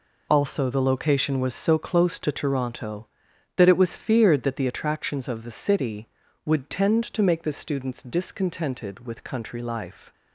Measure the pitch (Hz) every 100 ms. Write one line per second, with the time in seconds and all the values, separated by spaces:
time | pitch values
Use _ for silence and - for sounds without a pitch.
0 | _ _ _ 147 143 - 131 135 131 131
1 | 156 139 - 135 127 - - 160 - 175
2 | 175 - - 143 139 135 123 117 110 104
3 | - _ _ _ _ - 175 170 180 -
4 | - 226 214 143 135 127 131 - 151 151
5 | - 143 127 113 117 - - 202 120 107
6 | 113 _ _ _ - 151 135 - 196 226
7 | 226 - 196 165 156 - - 143 131 123
8 | 127 170 - - 190 - 151 123 104 98
9 | 120 117 - 127 110 120 120 117 90 -
10 | - _ _